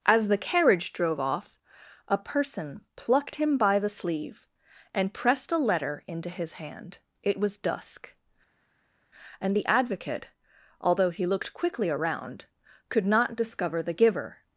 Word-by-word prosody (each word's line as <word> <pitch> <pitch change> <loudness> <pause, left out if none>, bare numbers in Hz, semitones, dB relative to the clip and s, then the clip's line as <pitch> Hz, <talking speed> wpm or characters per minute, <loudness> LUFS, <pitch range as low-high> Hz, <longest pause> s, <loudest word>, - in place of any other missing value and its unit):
As 220 0 +6
the 205 - +4
carriage 265 - +3
drove 165 -4 -1
off, 135 0 -3 0.5
a 200 - +2
person 210 - -3
plucked 275 +4 +1
him 300 -2 +2
by 200 -4 +4
the 210 +1 -1
sleeve, 170 -6 -4 0.5
and 195 -1 0
pressed 255 +5 +2
a 330 - +3
letter 170 - 0
into 170 0 -7
his 170 -2 -2
hand. 170 +3 -12 0.2
It 200 -1 0
was 205 0 +1
dusk, 205 - -3 1.3
and 195 +1 0
the 210 - +1
Advocate, 245 -7 0 0.5
although 180 +1 +3
he 175 +1 -3
looked 195 +1 -2
quickly 345 0 -2
around, - - -3 0.4
could 225 -5 +1
not 230 +3 +3
discover 180 -8 -1
the 170 +1 -4
giver. 230 +4 +2
200 Hz, 145 wpm, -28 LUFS, 175-230 Hz, 1.3 s, As